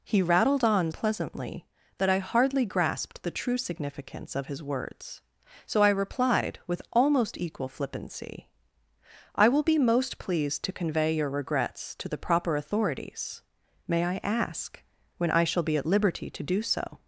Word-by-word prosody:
"He 205 -4 +2
rattled 185 +11 +4
on 200 -7 +4
pleasantly 215 +6 -4 0.3
that 190 0 +2
I 190 0 +4
hardly 255 +6 +2
grasped 485 - -1
the - - -2
true 245 -1 -1
significance 145 - -6
of 140 0 -3
his 140 +2 -6
words, 140 -3 -7 0.4
so 210 - +2
I 205 - +8
replied 220 +6 +1
with 175 0 -2
almost 255 -1 +3
equal 155 -6 -5
flippancy 140 0 -8 0.9
"'I 210 - +8
will 290 +5 +4
be 315 0 +4
most 250 -1 +3
pleased 150 -6 -2
to 190 - -1
convey 160 -2 0
your 150 -2 0
regrets 140 -1 -2
to - - -7
the - - -4
proper 170 -2 +1
authorities. 155 +2 -3 0.5
May 170 0 +2
I 180 +2 -1
ask 225 +4 -2 0.4
when 170 -2 +1
I 170 0 +5
shall 170 +1 +1
be 155 -1 +1
at 140 - -3
liberty 200 +1 +2
to - - -8
do 185 +7 0
so?' - - -2
185 Hz, 160 wpm, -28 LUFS, 155-230 Hz, 0.9 s, I